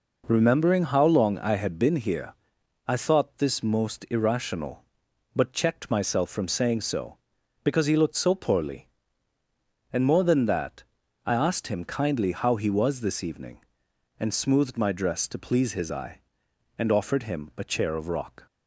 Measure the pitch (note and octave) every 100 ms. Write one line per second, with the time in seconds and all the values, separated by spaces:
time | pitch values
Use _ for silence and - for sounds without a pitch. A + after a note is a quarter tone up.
0 | _ _ - A2+ A#2 C3+ E3+ F#3 D#3+ C#3
1 | D#3 D#3 G#2+ G2+ G#2+ G2+ G2 E2 B2 E3
2 | G#2+ E2 - _ _ _ _ _ - B2
3 | - D#3 - - C#3+ - A2 A2 A2 -
4 | - A2+ A2 A#2+ - F2 C#2+ - _ _
5 | _ _ _ - - - E3 - - G#2+
6 | G2 G2 F2+ - F#2+ - A#2+ A2+ - D#2
7 | A#1 - _ _ _ _ - D#3+ D3 D#3
8 | D#3 - F3+ F#3+ - F#2+ D2 C2 _ _
9 | _ _ _ _ _ _ _ _ _ B2+
10 | B2+ E3 F3 D3+ A2+ E2+ C2+ - _ _
11 | _ _ - A#2+ D#3 - - F2+ F2 -
12 | D3 C3 F#2+ E2+ B2 A2+ G#2 G2+ B2+ C3
13 | G#2+ - F2 D2 B1 - _ _ _ _
14 | _ _ A2+ - - C3+ C3+ A#2+ G#2 F2+
15 | F#2 E2+ - - - B2 B2 G2 E2 C#2+
16 | C2 - _ _ _ _ _ - A2+ G#2
17 | - C#3 A2 E2 D2 - - - F2+ D#2+
18 | D#2+ D#2+ - - - _